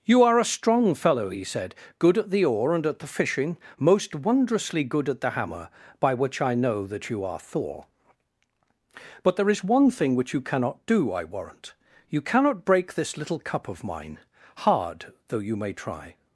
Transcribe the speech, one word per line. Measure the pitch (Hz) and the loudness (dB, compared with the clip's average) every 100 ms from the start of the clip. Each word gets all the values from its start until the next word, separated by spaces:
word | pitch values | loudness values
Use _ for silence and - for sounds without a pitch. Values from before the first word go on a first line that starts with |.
"You | - 247 | 6 6
are | 240 233 | 8 6
a | 240 | 2
strong | - 226 233 226 | 0 2 4 2
fellow," | 143 170 131 98 | 2 2 2 -2
he | 98 | -6
said, | 92 117 92 - - _ | -6 -6 -8 -12 -20 _
"good | 170 180 | 4 4
at | - | 0
the | 202 | 0
oar | 165 107 131 | 2 2 0
and | 170 151 | 0 -2
at | 143 | -6
the | 147 | -10
fishing; | - 151 - 147 170 - - | -4 -2 0 -4 -6 -14 0
most | 147 202 - | 4 4 2
wondrously | 156 165 262 247 220 - 165 | -6 0 2 2 -2 -2 -4
good | 131 151 139 | -2 -2 -2
at | 123 | -2
the | 127 127 | -4 -4
hammer, | 98 85 82 - - _ | -6 -8 -14 -20 -20 _
by | 139 | 0
which | 123 135 - | 2 -2 0
I | 131 | 0
know | 120 127 104 98 | 2 2 0 -4
that | 101 - | -8 -6
you | 110 | -6
are | 95 80 | -4 -8
Thor. | - 165 76 71 - _ _ _ _ _ _ _ _ _ _ - - - | -6 -6 -6 -10 -16 _ _ _ _ _ _ _ _ _ _ -20 -20 0
But | 185 | 0
there | 180 202 | 2 0
is | 202 | 0
one | 185 254 277 | 2 4 4
thing | - 143 | 4 0
which | 127 127 | 2 0
you | 143 | -4
cannot | 127 135 123 - - | -2 -2 -2 -4 0
do, | 226 123 | 0 2
I | 90 | -2
warrant, | 82 95 82 - - _ _ _ _ | -6 -10 -10 -16 -20 _ _ _ _
you | 147 | -6
cannot | - 247 285 208 | 0 2 2 0
break | - 185 180 | 2 2 2
this | - 151 | -6 -6
little | - 151 165 | -8 -8 -8
cup | - 151 - | -4 -6 -6
of | 92 | -10
mine, | 104 80 76 76 _ _ - - | -8 -8 -10 -16 _ _ -20 -2
hard | - 156 85 85 - _ _ | 2 2 0 -8 -18 _ _
though | 113 | -6
you | 101 | -4
may | 107 104 | -4 -6
try." | 90 - 78 76 - _ | -8 -10 -10 -14 -20 _